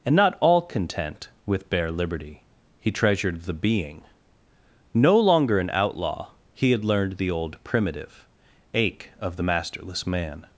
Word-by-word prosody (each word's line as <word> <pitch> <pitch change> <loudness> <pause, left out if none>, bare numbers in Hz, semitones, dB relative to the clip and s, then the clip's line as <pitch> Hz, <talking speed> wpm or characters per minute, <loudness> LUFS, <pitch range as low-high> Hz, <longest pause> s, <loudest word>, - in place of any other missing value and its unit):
And 140 - +3
not 200 -1 +5
all 170 +2 +6
content 85 - -6 0.2
with 95 -1 -3
bare 85 -3 0
liberty, 80 -3 -6 0.3
he - - -1
treasured 100 -5 +1
the 90 - -5
being 80 -4 -2 0.9
no 150 - +7
longer 160 - +5
an 90 -1 -2
outlaw; - - -2 0.2
he 130 -1 +2
had 115 -4 +1
learned 100 -3 0
the 95 -1 -1
old 80 -2 -6
primitive - - -3 0.5
ache - - -1
of 90 -1 -6
the 90 - -3
"masterless 90 +1 -3
man." 85 -5 -5
95 Hz, 150 wpm, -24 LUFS, 85-115 Hz, 0.9 s, no